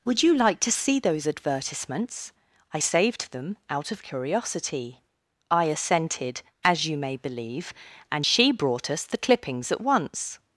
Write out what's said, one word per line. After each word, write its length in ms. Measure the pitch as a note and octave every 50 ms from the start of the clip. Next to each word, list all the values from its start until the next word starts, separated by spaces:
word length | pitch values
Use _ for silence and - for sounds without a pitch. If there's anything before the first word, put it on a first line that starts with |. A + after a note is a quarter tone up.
| _
Would 200 | A#3+ B3 - D#4
you 120 | E4+ E4
like 240 | C4 A#3 G#3+ F3 -
to 100 | - A#3+
see 280 | - - - - C#4 C4+
those 280 | - F#3+ D#3+ D#3 C#3+
advertisements? 1040 | D3+ D3 - - D3 C#3 C3+ C3 - C#3+ - - - B2+ D#3+ A#3 - - - - - _ _ _ _ _ _ _ _ -
I 60 |
saved 540 | D#3 - - - E3+ G3 A#3+ A#3 - - -
them 260 | - B2+ C3 F3 G#3 _ _
out 240 | - D3 C#3+ D3+ -
of 100 | A3 -
curiosity." 1000 | - - - C3 B2+ C#3+ F3+ A#3 - - - E3+ - - E3 C3+ A#2+ A#2+ B2+ _ _ _ _ _ _ _ _ _ _ _
I 140 | E3+ E3+ E3+
assented, 760 | D#3 D3+ - - - F3+ E3 D#3+ D#3+ - - C#3 B2+ B2 - _ _ _ _ -
as 220 | F#3 F3 D3+ D3+
you 100 | D#3+ D#3
may 220 | C#3+ C#3+ C3+ C3+
believe, 560 | C3 - C#3 B2 A#2+ A#2 A2+ A#2+ D3+ F3+ - - - - - - - - _
and 160 | D3 D3+ C#3+
she 280 | - - - A#3+ C#4
brought 380 | C4+ G#3 D3 C3+ A#2+ B2 - -
us 160 | C#3+ - -
the 120 | - -
clippings 540 | - - - B3 A#3 - - B2+ B2 B2+ -
at 100 | F3+ -
once. 560 | A3 C4+ C#4 A3+ - - - - - - - - _ _ _